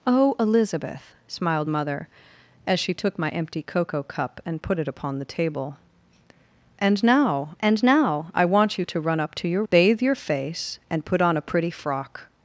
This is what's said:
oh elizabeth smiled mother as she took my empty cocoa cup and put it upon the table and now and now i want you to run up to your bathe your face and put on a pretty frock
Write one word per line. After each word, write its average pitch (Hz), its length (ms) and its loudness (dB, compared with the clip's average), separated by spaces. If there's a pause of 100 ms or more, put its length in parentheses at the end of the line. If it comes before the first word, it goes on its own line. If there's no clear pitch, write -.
oh 262 320 4
elizabeth 214 720 0 (140)
smiled 156 420 -2
mother 151 400 -4 (580)
as 185 140 2
she - 140 -4
took - 260 -4
my 160 100 -2
empty 165 340 -6
cocoa 165 400 -4
cup - 420 -6
and 165 160 -6
put 185 180 -2
it 147 80 -4
upon 135 320 -6
the 139 60 -6
table 143 520 -4 (1000)
and 202 240 2
now 202 580 2
and 214 220 2
now 220 520 2
i 180 100 4
want 208 320 2
you 180 100 -2
to 165 140 -4
run 160 200 0
up 151 160 -4
to 175 120 -4
your 185 200 0
bathe 202 340 6
your 269 120 2
face 147 640 -6 (100)
and 160 160 -4
put 180 160 0
on 170 160 2
a 151 40 0
pretty 170 300 -2
frock - 560 -8 (180)